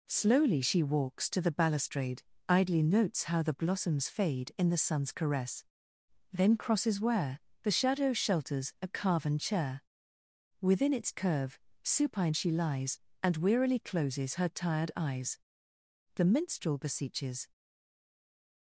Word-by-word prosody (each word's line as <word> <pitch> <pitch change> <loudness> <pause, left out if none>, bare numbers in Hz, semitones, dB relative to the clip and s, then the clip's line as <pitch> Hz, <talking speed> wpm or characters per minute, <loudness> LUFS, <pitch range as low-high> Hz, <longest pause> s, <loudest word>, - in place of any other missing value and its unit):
Slowly 230 - +4
she 160 +7 +3
walks 140 -3 -1
to 185 - -1
the 175 0 +1
balustrade, 140 -5 -1 0.3
Idly 180 -3 +4
notes 195 +5 +3
how 165 -1 0
the 155 -1 -1
blossoms 165 -2 -1
fade 135 -11 -2
In 180 -2 +3
the 175 - +1
sun's 150 -4 +1
caress; 140 -5 -3 0.7
then 195 +4 +4
crosses 220 -2 +1
where 200 - 0 0.2
The 210 - +1
shadow 265 +6 +2
shelters 150 - -1
a 185 - -4
carven 170 -6 0
chair. 150 -6 -2 0.8
Within 190 +10 +3
its 235 -5 -2
curve, 145 -8 -2 0.2
supine 200 - +2
she 170 +2 0
lies, 145 -5 -1 0.2
And 180 -3 +2
wearily 245 +9 +3
closes 140 - -3
her 180 0 0
tired 160 -1 -2
eyes. 130 -6 -3 0.8
The 175 - +2
minstrel 200 - +1
beseeches 135 -2 -5
170 Hz, 130 wpm, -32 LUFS, 140-195 Hz, 0.8 s, Slowly